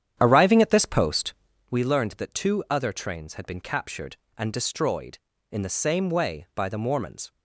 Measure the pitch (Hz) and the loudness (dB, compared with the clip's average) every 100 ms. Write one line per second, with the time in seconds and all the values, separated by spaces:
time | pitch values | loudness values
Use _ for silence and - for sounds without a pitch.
0 | _ _ 120 139 185 226 220 - - - | _ _ 6 8 8 6 6 4 4 0
1 | 80 - - _ _ _ _ 123 123 143 | 0 -2 -6 _ _ _ _ -2 0 0
2 | 107 - 101 - 196 208 - 143 123 - | 0 -6 -10 -4 -2 -2 -2 -2 -2 -6
3 | 104 85 78 - - 90 - 143 - - | -8 -8 -10 -12 -10 -10 -6 -6 -6 -10
4 | 71 - _ - 110 120 - - 151 85 | -12 -14 _ -6 -4 -4 -6 -2 -2 -2
5 | 62 - _ _ _ 107 95 - 151 175 | -8 -18 _ _ _ -6 -4 -2 -2 0
6 | 190 170 139 76 - - 95 104 117 143 | 0 -2 -2 -6 -10 -6 -4 -2 -2 -2
7 | 82 - - _ | -4 -10 -16 _